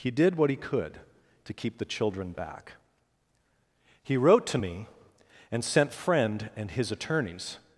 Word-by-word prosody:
He 130 - -1
did 165 +9 +4
what 150 -3 +4
he 135 - +1
could - - -5 0.5
to - - -9
keep - - -7
the - - -5
children 95 -4 -3
back. 85 - -11 1.3
He 135 - -1
wrote 185 - +7
to - - 0
me 95 0 -4 0.6
and 115 +1 -2
sent 145 +5 +4
friend 110 -11 0
and 105 -2 -8
his 115 -3 -2
attorneys." 105 - -4
115 Hz, 155 wpm, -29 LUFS, 105-150 Hz, 1.3 s, wrote